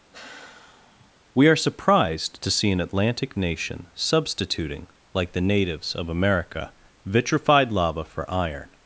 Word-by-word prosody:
We 135 Hz, +5 st, +7 dB
are 160 Hz, -, +8 dB
surprised 160 Hz, -, +1 dB
to 95 Hz, -, -1 dB
see 100 Hz, +1 st, +3 dB
an 90 Hz, -2 st, 0 dB
Atlantic 110 Hz, +8 st, -2 dB
nation 85 Hz, -1 st, -4 dB
substituting, 90 Hz, -, -2 dB, 0.3 s
like 90 Hz, -2 st, -2 dB
the 90 Hz, -, -3 dB
natives 95 Hz, -4 st, -1 dB
of 85 Hz, -2 st, -6 dB
America, 90 Hz, +1 st, -1 dB, 0.3 s
vitrified 130 Hz, +4 st, +3 dB
lava 85 Hz, -5 st, -1 dB
for -, -, -10 dB
iron. 85 Hz, -6 st, -4 dB
95 Hz, 120 wpm, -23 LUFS, 85-120 Hz, 0.3 s, are